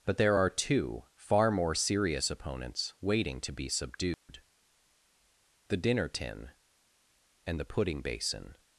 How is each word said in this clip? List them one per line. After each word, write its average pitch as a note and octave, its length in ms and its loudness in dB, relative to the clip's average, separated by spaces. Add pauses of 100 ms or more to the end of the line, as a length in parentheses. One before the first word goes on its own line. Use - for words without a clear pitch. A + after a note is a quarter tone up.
But G2 120 0
there G#2 180 6
are F#2+ 160 6
two C#2 540 0 (100)
far G#2+ 380 4
more E2+ 240 2
serious F#2+ 540 0
opponents B1+ 720 -6
waiting F2+ 400 -2
to - 100 -8
be C2+ 160 -8
subdued - 760 -6 (1300)
the G2+ 100 0
dinner A2 300 2
tin A1+ 420 -8 (960)
and E2+ 140 -2
the C#2+ 60 -4
pudding F2 360 -2
basin. G#1+ 540 -6 (220)